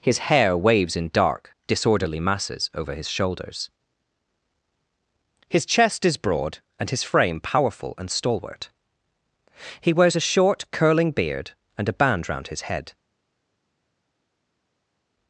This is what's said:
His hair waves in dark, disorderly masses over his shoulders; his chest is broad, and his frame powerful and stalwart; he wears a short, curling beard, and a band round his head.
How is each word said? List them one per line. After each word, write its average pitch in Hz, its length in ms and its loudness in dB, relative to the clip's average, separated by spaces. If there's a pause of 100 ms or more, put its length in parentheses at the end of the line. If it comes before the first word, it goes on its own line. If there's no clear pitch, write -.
His 120 160 2
hair 113 400 2
waves 95 380 2
in 85 180 -4
dark, 87 400 0 (140)
disorderly 92 520 0
masses - 540 -4
over 76 220 -6
his 76 120 -10
shoulders; - 640 -4 (1800)
his 170 160 0
chest - 420 0
is 165 120 2
broad, 78 400 -2 (220)
and 120 100 -4
his - 140 -4
frame 95 360 2
powerful 117 600 -2
and 92 100 -8
stalwart; - 640 -6 (1080)
he 170 140 2
wears 175 220 6
a 165 120 0
short, 190 440 2
curling 160 400 2
beard, 73 400 -4 (260)
and 107 100 -2
a 110 60 -2
band 113 360 0
round 69 180 -6
his - 140 -10
head. 78 320 -8 (2250)